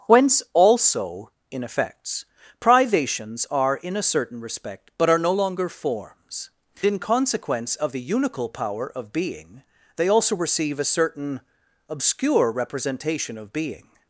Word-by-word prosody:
Whence 255 +4 +7
also, 235 - +4 0.2
in - - -7
effects, - - -5 0.3
privations 155 - +3
are 135 -1 +1
in 180 +2 -8
a 210 - -2
certain 120 -8 0
respect 110 -3 -10
but 165 0 +2
are 165 0 +6
no 170 +2 +1
longer 190 -2 -1
forms, - - -8 0.4
in 200 -1 +1
consequence 220 - -1
of 150 - -3
the 130 +3 -8
unical 225 - -2
power 100 +1 -6
of 120 -5 -10
being, 130 - -6 0.3
they 165 +2 0
also 220 +1 +4
receive 155 -4 -1
a - - 0
certain, 145 -4 -1 0.5
obscure 155 - +2
representation 135 +2 -4
of 105 -1 -15
being. 155 0 -6
160 Hz, 135 wpm, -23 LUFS, 130-210 Hz, 0.5 s, Whence